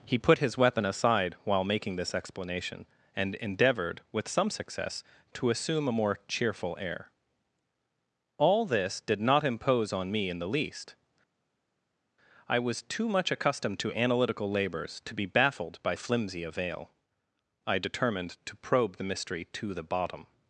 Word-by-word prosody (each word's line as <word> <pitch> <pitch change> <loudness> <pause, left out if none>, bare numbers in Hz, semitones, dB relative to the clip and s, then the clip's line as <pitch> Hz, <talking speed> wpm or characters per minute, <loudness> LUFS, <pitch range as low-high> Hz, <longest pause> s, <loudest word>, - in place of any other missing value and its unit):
He 125 +1 +2
put 160 +8 +7
his 135 -8 0
weapon 125 -4 +5
aside 95 -3 +2
while 100 -3 +2
making 100 -1 -1
this 90 -1 -3
explanation, 90 -2 -5 0.3
and 95 0 -1
endeavored, 115 +4 +2
with - - -3
some - - +2
success, - - -6 0.3
to 125 - 0
assume 150 +5 0
a 120 -2 +1
more 105 -3 +1
cheerful - - -1
air. - - -7 1.3
All 200 +10 +5
this - - 0
did - - 0
not 135 +7 +5
impose 120 -4 +1
on 95 0 -3
me 105 -3 0
in 85 -1 -5
the 85 - -5
least. - - -3 1.5
I 120 - +3
was 120 -1 -2
too 225 - -2
much 185 -4 +2
accustomed 140 -9 0
to 110 - -2
analytical 120 -3 +2
labors 100 -2 -2
to - - -9
be 105 - -2
baffled 95 -5 +2
by - - 0
flimsy 100 -8 -2
a 80 - -6
veil. 90 +1 -5 0.8
I - - +2
determined 95 -9 -2
to - - -10
probe 90 - +1
the - - -7
mystery 95 -1 -4
to 105 -3 -5
the 90 - -7
bottom. 90 +2 -4
110 Hz, 160 wpm, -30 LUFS, 95-125 Hz, 1.5 s, put